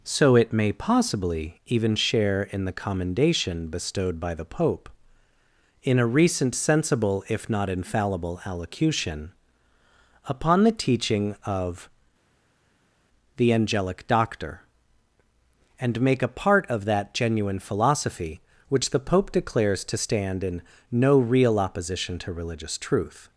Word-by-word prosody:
So 135 -5 +5
it 115 -1 +5
may 105 -2 +2
possibly 95 - -1
even 115 -2 +1
share 100 -3 +2
in 100 -1 -4
the 95 - -4
commendation 95 - -1
bestowed 90 +1 -4
by 85 0 -5
the 80 0 -10
Pope, - - -2 0.9
in 130 -2 +3
a 120 - +4
recent 150 -1 +3
sensible 125 -9 +1
if 110 +1 -5
not 100 -3 -1
infallible 90 -2 -3
allocution, 90 - -3 0.9
upon 165 +8 +3
the 230 - +7
teaching 110 - 0
of" 90 -3 -5 1.5
the 120 -1 +4
Angelic 105 -5 0
Doctor," 115 -2 -1 1.2
and 120 -2 -2
make 130 0 +2
a 125 - +1
part 200 -1 +3
of 110 -4 -3
that 100 -2 -1
genuine 105 -5 -1
philosophy 100 - -1 0.3
which 135 -2 +1
the - - +2
Pope 185 +7 +1
declares 110 - 0
to - - -4
stand 95 -3 -2
in 90 -2 -5 0.3
no 130 +4 +5
real 125 -3 +4
opposition 90 -2 -4
to 90 - -8
religious 85 -2 -7
truth. - - -4
105 Hz, 125 wpm, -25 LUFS, 95-130 Hz, 1.5 s, the